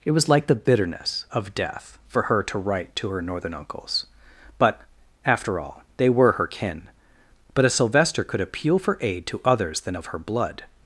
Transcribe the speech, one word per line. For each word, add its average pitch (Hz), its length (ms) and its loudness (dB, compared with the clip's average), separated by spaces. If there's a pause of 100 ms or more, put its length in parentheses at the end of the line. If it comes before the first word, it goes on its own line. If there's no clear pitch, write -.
It - 80 0
was 156 160 2
like 143 200 4
the 143 80 6
bitterness 107 760 0
of 101 220 -4
death - 440 -8 (100)
for 120 160 0
her 107 200 2
to - 140 -6
write 95 400 -4
to 104 120 -6
her 95 120 -4
Northern 87 320 -6
uncles, - 540 -8 (500)
but, 113 240 4 (440)
after 110 340 0
all, 69 240 -12 (140)
they 127 120 4
were 123 240 6
her 87 140 -2
kin, 82 420 -8 (640)
but 131 120 4
a 127 40 4
Sylvester 127 540 2
could 101 180 -4
appeal 151 380 0
for 190 220 -2
aid 90 260 -4
to - 160 -8
others 107 380 0
than 92 140 -6
of 87 140 -8
her 82 120 -8
blood. 104 440 -6 (240)